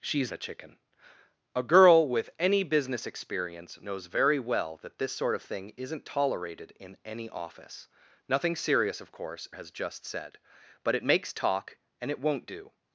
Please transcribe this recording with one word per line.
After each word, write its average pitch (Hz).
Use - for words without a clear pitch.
She's 131
a 85
chicken. -
A 127
girl 165
with 120
any 196
business 135
experience 87
knows 98
very 135
well 101
that -
this 131
sort 120
of 98
thing 101
isn't 131
tolerated 87
in 95
any 113
office. -
Nothing 160
serious, 113
of 95
course, 85
has 85
just -
said, 76
but 117
it 113
makes 156
talk, 98
and 127
it -
won't 139
do." 87